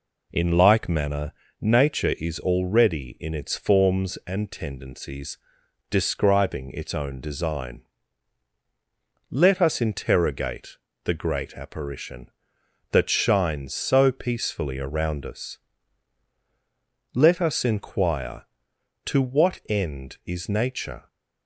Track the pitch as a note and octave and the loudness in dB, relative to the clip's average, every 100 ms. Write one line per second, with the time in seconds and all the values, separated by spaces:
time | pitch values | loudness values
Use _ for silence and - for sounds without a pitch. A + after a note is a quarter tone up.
0 | _ _ _ - F2 E2+ F#2 A2 - D#2+ | _ _ _ 0 2 6 6 4 2 -2
1 | D2 D2 D2+ _ _ _ G2+ A#2 D3+ - | 0 -4 -6 _ _ _ 2 4 2 0
2 | D#2+ D2 E2 D#2+ F#2 F2+ F#2 G#2+ A2+ D#2+ | -2 -2 -4 -2 0 0 2 2 2 0
3 | B1+ - D#2+ D#2 - - - G2 F#2+ F#2 | -8 -10 -6 -6 -6 -6 4 4 6 2
4 | F#2 - - G2 G#2+ - D2 C2+ C2+ B1+ | -2 -6 -6 -6 -6 -6 -8 -8 -10 -12
5 | - C#2 C#2 - _ _ _ _ _ G2 | -10 -8 -10 -12 _ _ _ _ _ 0
6 | - - G2+ G2 G2 C#2+ C2 D2+ D#2+ E2 | 0 2 4 4 2 -2 -8 -10 -6 -4
7 | C#2 C2+ D2 C#2+ E2 D2+ B1+ C2 _ _ | -4 -6 -8 -4 -4 -4 -8 -12 _ _
8 | _ _ _ _ _ _ _ _ _ _ | _ _ _ _ _ _ _ _ _ _
9 | _ _ _ C3+ F3+ F#3+ E3 - A2+ - | _ _ _ 2 4 4 2 2 -2 -2
10 | - F#2 E2 C2+ C2 A#1 - - _ _ | 2 2 2 0 -6 -6 -14 -20 _ _
11 | - E2 E2 C#2+ C#2 - C#2 D#2 C#2+ C#2 | -6 -2 -2 -2 -4 -10 -10 -8 -8 -8
12 | - B1 B1+ _ _ _ _ _ _ F#2 | -10 -14 -16 _ _ _ _ _ _ 2
13 | - - - G2+ F2 D2 C#2 - - C3+ | 2 -2 2 2 2 -2 -6 -6 2 4
14 | C3+ - B2+ A#2 - - D2 C2 C2+ D#2 | 4 0 -4 -4 -4 -4 -4 -4 -4 0
15 | D#2+ D2 C2+ - - - _ _ _ _ | 0 -2 -6 -10 -14 -14 _ _ _ _
16 | _ _ _ _ _ _ _ _ _ _ | _ _ _ _ _ _ _ _ _ _
17 | _ B2+ D#3 F3 E3+ - B2 G#2+ - - | _ 6 6 6 0 2 0 0 -2 0
18 | F2+ D2 B1 A1+ _ _ _ _ _ _ | 2 0 -4 -10 _ _ _ _ _ _
19 | - C#3 C3 C3+ F3+ - - G#2 E2+ C#2 | -2 0 2 2 2 0 -2 0 0 -4
20 | C2+ - - F2+ - G#2 B2+ - - A#1+ | -10 -12 -6 -6 -2 0 0 -4 -10 -12
21 | _ _ _ _ | _ _ _ _